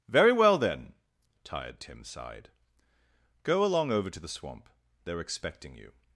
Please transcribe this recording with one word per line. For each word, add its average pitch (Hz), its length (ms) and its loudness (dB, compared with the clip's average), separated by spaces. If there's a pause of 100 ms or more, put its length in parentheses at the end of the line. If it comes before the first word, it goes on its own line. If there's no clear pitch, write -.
"Very 175 240 6
well, 214 260 6
then!" 80 360 -2 (500)
Tired 64 360 -10
Tim 57 240 -16
sighed. 57 460 -14 (920)
"Go 185 200 2
along 165 280 2
over 101 180 2
to 85 100 -12
the 80 80 -14
swamp. 65 420 -14 (360)
They're 85 140 -6
expecting 80 560 -10
you." 52 180 -20 (220)